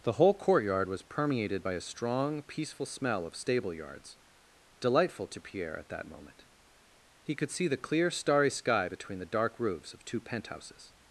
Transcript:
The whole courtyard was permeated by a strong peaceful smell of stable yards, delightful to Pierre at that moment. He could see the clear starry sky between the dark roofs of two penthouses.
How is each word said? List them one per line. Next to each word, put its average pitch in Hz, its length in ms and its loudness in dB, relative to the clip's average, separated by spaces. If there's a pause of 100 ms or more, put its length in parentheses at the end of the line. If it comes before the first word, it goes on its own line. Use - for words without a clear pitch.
The 117 100 2
whole 185 200 8
courtyard 101 560 4
was 95 140 -4
permeated 110 600 0
by 92 120 -2
a 87 80 -2
strong 135 600 -2
peaceful - 420 -8
smell 110 400 -2
of 82 100 -10
stable 120 380 -2
yards, 73 440 -12 (640)
delightful 127 480 2
to - 140 -12
Pierre 85 360 -6
at 78 120 -14
that 82 180 -8
moment. 76 380 -18 (760)
He 151 120 -6
could 147 160 -4
see 180 160 0
the 135 100 2
clear 170 320 2
starry 143 400 4
sky 107 380 2
between 92 320 -8
the 90 80 -6
dark 113 340 0
roofs 95 340 -2
of - 120 -20
two 113 160 -6
penthouses. - 720 -10 (180)